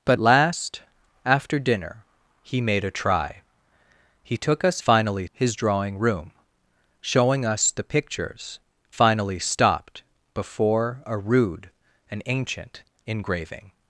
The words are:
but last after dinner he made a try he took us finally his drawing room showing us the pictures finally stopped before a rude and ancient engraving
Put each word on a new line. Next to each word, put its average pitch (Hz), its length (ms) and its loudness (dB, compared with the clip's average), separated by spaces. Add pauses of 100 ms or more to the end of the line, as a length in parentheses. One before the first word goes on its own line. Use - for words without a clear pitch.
but 127 140 4
last 135 640 2 (440)
after 139 340 0
dinner 110 460 -2 (360)
he 127 200 -4
made 104 220 0
a 95 80 -4
try - 500 -2 (800)
he - 160 -4
took - 260 0
us 180 180 0
finally 107 520 0
his 120 240 -2
drawing 101 420 -2
room 101 340 -2 (680)
showing 131 460 2
us 107 240 0
the - 140 -6
pictures - 760 -6 (320)
finally 107 480 2
stopped - 600 0 (320)
before 113 720 -2
a 110 120 -4
rude 104 520 0 (400)
and 104 160 -8
ancient - 580 -6 (240)
engraving 95 640 -6 (180)